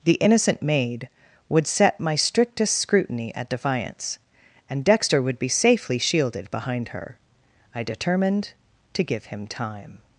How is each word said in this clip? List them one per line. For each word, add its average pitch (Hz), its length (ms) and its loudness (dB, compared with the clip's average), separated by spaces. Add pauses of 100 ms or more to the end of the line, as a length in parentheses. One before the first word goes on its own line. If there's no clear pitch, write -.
The 165 100 4
innocent 208 480 4
maid 123 480 -2 (400)
would 151 180 2
set - 320 2
my 160 160 -2
strictest - 640 0
scrutiny 120 580 -2
at 120 140 -8
defiance; 127 720 -4 (500)
and 135 140 -4
Dexter 185 380 4
would 127 180 -2
be 131 80 -4
safely 220 500 2
shielded 120 540 -2
behind 120 380 -4
her. - 280 -12 (560)
I 117 100 -6
determined 190 680 -2 (420)
to 185 100 0
give 113 220 -4
him 104 200 -10
time. 107 540 -10 (180)